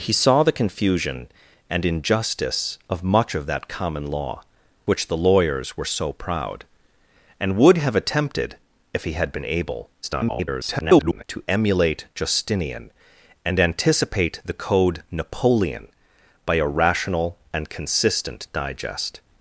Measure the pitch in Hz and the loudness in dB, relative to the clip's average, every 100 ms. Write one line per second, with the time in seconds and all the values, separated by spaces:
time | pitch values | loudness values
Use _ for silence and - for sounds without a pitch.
0 | - - 135 135 156 - 110 - 101 90 | -2 2 4 6 4 2 -2 2 2 2
1 | 73 65 62 _ _ _ _ 85 87 82 | -2 -6 -14 _ _ _ _ -2 0 0
2 | 73 110 113 - - - - - - 87 | 0 0 0 -4 -4 -4 -6 -10 -6 -4
3 | 92 104 113 80 73 71 - - 90 73 | 2 2 2 -4 -4 -6 -6 -6 -4 -4
4 | 73 73 69 - _ _ _ _ - 95 | -4 -4 -4 -8 _ _ _ _ -2 -2
5 | - 82 90 95 82 67 65 - 76 - | -2 2 6 6 4 -2 -6 -8 -6 -4
6 | 80 - - 85 55 50 - _ _ _ | -6 -6 -6 -4 -4 -8 -16 _ _ _
7 | _ _ _ _ 98 95 147 175 143 107 | _ _ _ _ -2 6 6 6 4 0
8 | - 147 147 - - - _ _ _ - | 0 -2 -2 -4 -6 -8 _ _ _ -6
9 | 87 78 78 76 64 82 78 60 - _ | -4 -2 -4 -4 -4 -4 -4 -8 -12 _
10 | - 69 117 - 82 65 - - 80 175 | -6 -2 -2 -2 -4 -4 -4 -4 6 6
11 | 80 - - - - 101 107 92 82 76 | 6 -4 -8 -10 -2 2 2 4 2 0
12 | - - 80 - - 104 76 60 58 _ | -10 -8 -2 -2 -2 -2 -2 -6 -14 _
13 | _ _ _ _ 87 92 87 - 160 151 | _ _ _ _ -2 2 2 4 2 2
14 | - 104 82 - 90 - - 98 92 82 | 0 0 -2 -4 -10 -10 0 4 4 2
15 | - 80 - - 123 120 87 55 - _ | -8 -8 -6 0 2 4 0 -4 -14 _
16 | _ _ _ _ - 82 73 73 82 87 | _ _ _ _ -2 0 0 4 2 2
17 | - 85 85 - _ 78 78 - 76 - | -2 -2 -2 -6 _ -8 -8 -10 -6 0
18 | 110 - - 62 - 76 69 71 55 50 | 0 0 -8 -12 -10 -6 -6 -8 -10 -8
19 | - - _ _ | -10 -12 _ _